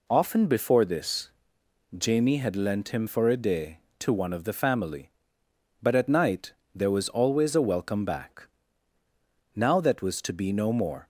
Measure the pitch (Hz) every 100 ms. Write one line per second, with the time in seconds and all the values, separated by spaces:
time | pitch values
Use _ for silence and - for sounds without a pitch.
0 | _ 127 175 226 202 113 - 123 98 82
1 | - - - _ _ _ _ _ _ 90
2 | 113 113 123 143 127 95 101 101 101 117
3 | 110 - 117 127 110 85 78 80 _ _
4 | - 101 90 87 95 - 135 123 85 71
5 | 67 _ _ _ _ _ _ _ 120 127
6 | 123 151 151 92 - _ _ 92 98 98
7 | 95 - 127 143 151 156 117 90 - 104
8 | 98 71 - - - _ _ _ _ _
9 | _ _ _ _ _ 104 120 180 156 120
10 | 95 - - 90 95 101 107 117 87 67